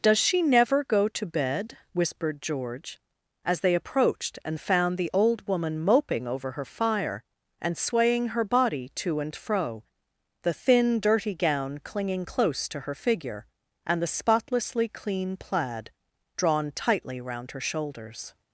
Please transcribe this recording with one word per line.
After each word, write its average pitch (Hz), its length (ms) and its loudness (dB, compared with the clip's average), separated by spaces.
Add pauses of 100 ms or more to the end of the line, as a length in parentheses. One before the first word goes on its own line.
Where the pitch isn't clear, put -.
"Does 214 160 6
she - 240 2
never 269 420 4
go 208 240 2
to - 200 -4
bed?" 156 500 -2 (160)
whispered 160 480 -2
George, 131 580 -6 (460)
as 175 140 0
they 180 160 4
approached - 680 0
and 156 160 -4
found 180 380 0
the 175 160 -2
old 220 340 2
woman 165 320 -2
moping 160 480 2
over 131 260 -4
her 139 120 -6
fire, 190 580 -2 (380)
and 165 160 -2
swaying 240 520 2
her 226 140 -2
body 196 520 0
to 156 240 -2
and 151 160 -4
fro, 139 480 -4 (580)
the 170 140 0
thin 240 460 4
dirty 214 340 2
gown 143 460 0
clinging 190 440 -4
close 180 460 0
to 139 120 -10
her 143 120 -6
figure, 139 520 -4 (400)
and 170 160 0
the 170 60 0
spotlessly 233 800 0
clean 190 480 -4
plaid 123 540 -4 (480)
drawn 151 340 0
tightly 131 480 -2
round 123 320 -8
her 135 80 -10
shoulders. 135 720 -8 (200)